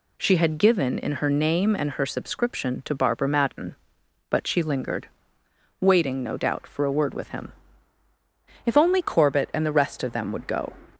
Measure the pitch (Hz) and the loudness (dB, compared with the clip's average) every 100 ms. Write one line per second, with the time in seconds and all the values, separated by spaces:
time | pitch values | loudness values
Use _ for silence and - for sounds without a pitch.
0 | _ _ - 180 165 156 214 226 131 139 | _ _ 0 2 2 4 2 4 0 -2
1 | - 147 147 143 156 165 208 208 147 - | -4 -2 0 2 2 0 0 0 -2 -4
2 | 139 - - - 240 - 127 127 - 139 | -4 -4 -8 -4 -4 -2 -4 -4 -6 -2
3 | 123 117 139 147 139 - 87 - _ _ | 0 0 0 0 0 -4 -12 -12 _ _
4 | _ _ _ - - - 156 135 - 98 | _ _ _ -2 0 -2 0 -2 -2 -6
5 | - _ _ _ _ _ _ _ 190 185 | -8 _ _ _ _ _ _ _ 4 4
6 | 143 131 117 - 123 - - - 143 143 | 2 -4 -4 -2 -2 -4 -8 -4 -2 0
7 | 147 113 - - - - _ _ _ _ | -2 -4 -8 -10 -10 -18 _ _ _ _
8 | _ _ _ _ _ - - 285 349 370 | _ _ _ _ _ -6 2 4 4 2
9 | - - 147 143 - 156 156 147 143 - | 2 2 4 2 -2 -2 2 2 0 -2
10 | 123 117 107 104 - 85 - - - | -4 -4 -4 -6 -4 -4 -4 -12 -20